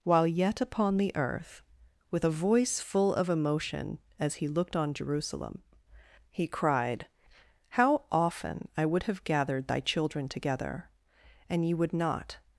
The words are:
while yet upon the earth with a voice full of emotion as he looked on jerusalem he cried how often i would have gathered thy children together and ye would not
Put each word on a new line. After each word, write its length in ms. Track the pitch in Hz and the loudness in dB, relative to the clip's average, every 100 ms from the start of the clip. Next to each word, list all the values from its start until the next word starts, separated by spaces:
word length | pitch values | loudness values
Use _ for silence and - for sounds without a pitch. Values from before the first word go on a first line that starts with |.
while 220 | 175 170 | 6 4
yet 360 | 165 165 190 220 | 6 4 2 0
upon 360 | 247 - 202 196 | -4 0 2 2
the 180 | 202 | 2
earth 460 | - 123 - - - _ - - _ _ | 0 -2 -2 -8 -20 _ -20 -20 _ _
with 160 | 170 | 0
a 60 | 165 | 0
voice 500 | 156 185 233 247 - | 2 4 4 2 -4
full 340 | - 196 196 | -2 2 2
of 140 | 156 180 | 2 2
emotion 680 | 165 151 151 - 147 - - _ - | 2 2 0 -2 -6 -8 -10 _ -4
as 180 | 147 - | -4 -2
he 120 | 147 | -2
looked 280 | 151 180 170 | -2 0 -2
on 180 | 147 | -2
jerusalem 680 | 143 139 147 151 71 55 - _ _ _ - - - _ | -4 -4 -4 -4 -8 -10 -12 _ _ _ -20 -20 -20 _
he 180 | - 165 | -6 -6
cried 600 | - 160 135 120 120 - _ _ - _ _ _ | 0 2 2 0 -4 -8 _ _ -20 _ _ _
how 340 | - 254 294 - | 2 4 4 2
often 600 | 160 170 - 80 - - - | 2 2 -2 -8 -8 -8 -2
i 80 | 156 | 0
would 160 | 175 | 0
have 220 | - 190 - | -2 -6 -2
gathered 420 | 151 139 135 135 | 0 0 -2 -2
thy 140 | 131 | -2
children 480 | - 170 156 151 131 | -2 -2 -2 -2 -6
together 600 | - 147 135 69 - - _ _ _ - - - | -4 -4 -2 -4 -8 -12 _ _ _ -20 -20 -4
and 200 | 170 165 | -2 0
ye 60 | |
would 180 | 165 165 | 0 0
not 460 | 165 165 147 - - _ | 0 -2 -2 -8 -18 _